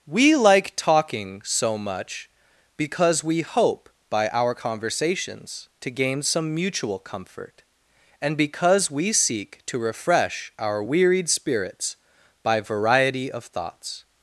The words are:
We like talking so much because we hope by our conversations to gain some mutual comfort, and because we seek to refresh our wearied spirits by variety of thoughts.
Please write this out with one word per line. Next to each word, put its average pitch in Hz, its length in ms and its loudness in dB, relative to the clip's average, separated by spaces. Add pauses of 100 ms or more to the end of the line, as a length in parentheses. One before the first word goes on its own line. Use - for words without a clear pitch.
We 254 280 6
like 196 400 6
talking 113 680 0
so 110 340 -2
much 101 520 -8 (460)
because 165 480 0
we 165 180 -2
hope 156 480 0 (200)
by 107 200 0
our 120 260 0
conversations 113 1120 -6 (100)
to 135 120 -10
gain 131 320 -2
some 160 320 -2
mutual 160 420 -4
comfort, - 680 -14 (560)
and 147 160 -2
because 175 540 2
we 156 240 -2
seek - 540 -2
to - 100 -6
refresh 113 800 0
our 107 260 -2
wearied 180 480 2
spirits - 680 -4 (460)
by 110 180 2
variety 127 680 2
of 120 140 -10
thoughts. - 600 -10 (180)